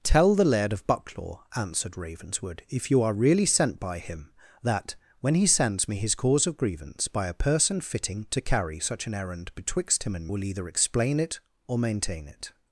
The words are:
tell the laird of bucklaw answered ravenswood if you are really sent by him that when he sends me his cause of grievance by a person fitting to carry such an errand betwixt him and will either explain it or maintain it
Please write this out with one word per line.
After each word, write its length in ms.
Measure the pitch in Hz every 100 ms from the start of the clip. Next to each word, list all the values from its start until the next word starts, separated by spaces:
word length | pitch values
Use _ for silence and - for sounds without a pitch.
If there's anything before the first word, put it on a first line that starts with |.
tell 320 | - 151 185
the 100 | 202
laird 280 | 180 110 104
of 140 | 104 -
bucklaw 560 | 127 - - 87 87 _
answered 400 | - 95 78 87
ravenswood 680 | 92 82 82 78 - 92 82 _
if 200 | 131 -
you 120 | 135
are 100 | 110
really 320 | 104 127 190
sent 340 | 196 - 143 -
by 200 | 95 87
him 340 | - 80 73 _ - _
that 320 | 120 101 - - _ _
when 140 | 131
he 100 | 165
sends 440 | 202 - 123 98 -
me 80 | 104
his 180 | 110
cause 320 | - 127 143 175
of 100 | 156
grievance 520 | 113 80 73 - -
by 180 | 107 92
a 160 | 90
person 380 | 143 160 - 196
fitting 460 | - - - 101 107
to 100 | -
carry 380 | - 120 82 80
such 280 | - 117 -
an 80 |
errand 360 | 101 95 87 87
betwixt 500 | - - 180 180 -
him 100 | -
and 140 | 90 82
will 160 | 101
either 240 | 98 95 87
explain 540 | - - 120 120 147
it 180 | 160 - _ _ -
or 120 | 120
maintain 480 | 117 107 - 82 71
it 260 | - - _ _